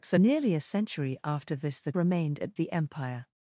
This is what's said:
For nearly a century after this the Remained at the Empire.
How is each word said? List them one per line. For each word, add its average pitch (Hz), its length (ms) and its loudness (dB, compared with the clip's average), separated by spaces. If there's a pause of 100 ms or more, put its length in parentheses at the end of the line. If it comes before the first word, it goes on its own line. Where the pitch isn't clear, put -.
For - 140 2
nearly 233 400 6
a 151 60 0
century 151 640 -4
after 147 300 -4
this 143 260 -4
the 147 120 -4
Remained 170 460 2
at - 180 -6
the 165 160 -2
Empire. 131 540 -4 (220)